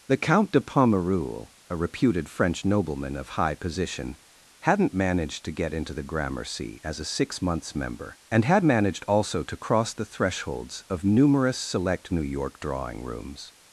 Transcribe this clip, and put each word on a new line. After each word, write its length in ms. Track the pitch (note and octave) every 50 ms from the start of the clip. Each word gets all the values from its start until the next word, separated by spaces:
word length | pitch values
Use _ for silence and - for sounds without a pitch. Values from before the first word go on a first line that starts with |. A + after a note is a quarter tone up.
| _
The 100 | - C3+
Count 340 | C3 - D3+ D#3+ G#3 G#3+ F3+
de 80 | - C#3
Pommereul, 920 | - - - D3 C3 A#2 G#2 F#2+ E2+ F2+ G2 F2+ C#2+ A#1+ A1 A1 A1+ - _ _ _ _
a 60 | F2+
reputed 500 | D#2+ E2+ E2+ - - - B2 E2+ F2 D2+
French 380 | - - - G2+ F2+ E2 - -
nobleman 500 | G2 G2+ G#2 F2+ D2+ D2 C2+ C#2 C2+ C#2
of 140 | C#2 C2 -
high 260 | - - F2 D#2 D2+
position, 640 | - - F2+ D2+ F2+ F2 - - - B1 B1 B1+ - _ _ _ _ _ _ _ _
hadn't 320 | - D#3+ E3+ G3+ F#3+ C#3 -
managed 520 | F#2 F#2+ F#2 F2+ F2+ D#2+ D2 - - -
to 60 | E2+
get 220 | D#2 D#2 E2+ D#2 D#2
into 200 | D#2+ D#2 D#2+ D#2
the 100 | D#2 C#2+
Gramercy 760 | C2+ D#2+ D#2 D2 C2+ C2+ A#1+ A1+ - - - C#2 A1 A1 A#1 -
as 160 | D#2 D#2 D#2
a 60 | D#2
six 360 | - - - C#3 - - -
months' 340 | F#2+ F2+ E2+ D#2+ - - -
member, 440 | D2+ C2 B1 A#1+ A#1 - - - _ _ _
and 160 | A2+ A2 G#2+
had 200 | B2+ F3+ G#3+ F#3
managed 420 | D3+ B2+ A2 G#2 G2 E2+ - -
also 360 | - G#2 G#2+ G#2 - - F2 D2
to 120 | - -
cross 380 | - - - A#2+ A2 A2+ - -
the 120 | - G#2+
thresholds 800 | - - - G#2+ F#2 - - - E2 C2+ A#1+ A#1+ - - - - _
of 140 | F#2+ D#2+ F#2
numerous 540 | G2 G#2 A#2 C#3+ D3 C#3 C#3 C3 B2+ B2+
select 540 | - - - - G#2+ F2+ F#2+ F2+ - - -
New 120 | F#2 E2+ D2
York 360 | C#2 C2+ C#2 C#2 C#2 - -
drawing 440 | - D2+ C#2 C2+ B1+ A#1+ A1+ A1 A#1+
rooms. 500 | B1 A#1 A#1 A#1 C2+ C#2+ - - - - _ _ _